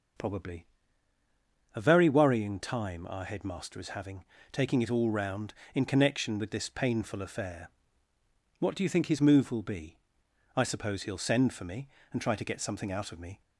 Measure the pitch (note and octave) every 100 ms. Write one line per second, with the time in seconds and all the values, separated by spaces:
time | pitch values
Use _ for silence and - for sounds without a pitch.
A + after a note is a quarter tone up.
0 | _ _ G#2+ G2 F#2 E2+ _ _ _ _
1 | _ _ _ _ _ _ _ - G#2 F3
2 | E3 C3+ C#3+ A#2+ G2+ G2 - B2 G#2 E2+
3 | F2+ F#2+ F2+ G2+ G2 F2 - G2 F2 G#2
4 | G2 F#2+ - _ - - C3 C3+ A2+ A#2+
5 | A#2 G#2+ G2 G2 G#2 - - C#3+ B2+ C3+
6 | C#3 C#3 - G#2 G#2+ G#2+ - - C3 A2+
7 | G2 G2+ F#2+ - F#2+ E2+ E2+ _ _ _
8 | _ _ _ _ _ _ F3+ F3 F#3+ F3
9 | D#3 D3+ D3 C#3+ A#2+ A#2 G#2 F#2+ D#2+ _
10 | _ _ _ _ _ - A#2+ G#2+ G#2+ G2
11 | - F#2 - A#2+ B2+ - F2+ G#2 C#3 _
12 | _ B2 B2+ G#2+ A2 - - G2+ G#2+ F#2+
13 | G#2 E2+ F2 G2 _